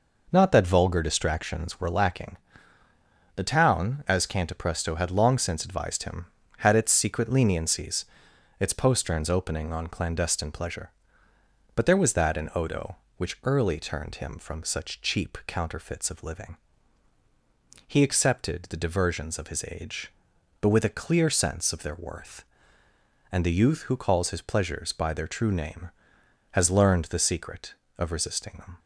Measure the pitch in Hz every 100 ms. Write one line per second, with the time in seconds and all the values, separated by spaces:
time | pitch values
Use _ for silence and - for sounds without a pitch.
0 | _ _ - 180 190 127 90 92 92 87
1 | 82 - 85 82 - - 80 - 87 90
2 | 95 - - 90 _ - _ _ _ _
3 | _ _ _ - 92 147 165 85 98 139
4 | - 95 - 98 85 - 87 82 - 80
5 | 87 92 117 131 - 82 - 92 82 -
6 | - 82 85 _ _ - 107 110 110 -
7 | 107 - 107 131 117 87 82 - - -
8 | - - - _ _ _ 98 - 131 123
9 | - 80 78 90 - 80 78 82 82 -
10 | 85 82 82 - 73 - 87 - 87 _
11 | _ _ _ _ _ _ _ - - 190
12 | 165 - 78 80 80 87 80 - - -
13 | _ _ 87 - 127 139 104 76 - 73
14 | 80 - - - - 80 - - - -
15 | - 107 82 - - - 85 - - 78
16 | - - 80 82 101 85 _ _ _ _
17 | _ _ _ _ _ _ _ - _ 143
18 | 143 - 135 120 - 85 - 82 85 92
19 | 90 80 78 - - 85 - 85 90 -
20 | - _ _ _ _ _ 104 107 107 -
21 | - 170 160 - 92 82 - 82 76 80
22 | 85 80 - - _ _ _ _ _ _
23 | _ _ _ 92 87 85 123 156 - 131
24 | - 90 90 82 - 110 85 78 85 -
25 | 80 80 80 - 113 92 76 78 87 _
26 | _ _ _ _ _ - 90 95 98 90
27 | 78 85 - 85 - 82 - - _ -
28 | 85 82 - - - - - 87